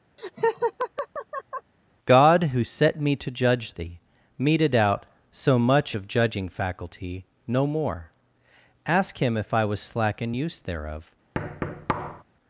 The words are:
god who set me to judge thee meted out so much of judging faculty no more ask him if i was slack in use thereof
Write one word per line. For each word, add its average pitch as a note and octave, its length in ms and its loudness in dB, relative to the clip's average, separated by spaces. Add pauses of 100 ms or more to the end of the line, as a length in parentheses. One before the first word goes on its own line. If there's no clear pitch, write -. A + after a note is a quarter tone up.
(2000)
god D#3 380 6
who B2+ 180 0
set - 360 0
me D3 180 2
to - 120 -8
judge B2 460 0
thee E2+ 240 -10 (360)
meted D3+ 380 2
out G#2 320 2 (260)
so C3 280 2
much C3 360 2
of G2 140 -6
judging A2 400 0
faculty F2+ 760 -8 (200)
no C3 220 0
more B2+ 440 -4 (760)
ask F#3 320 0
him A#2+ 180 0
if G#2+ 180 -4
i A2+ 120 2
was G#2 160 -2
slack G#2+ 400 -2
in A#2 120 -4
use C#3+ 280 -6
thereof D2+ 520 -8 (1400)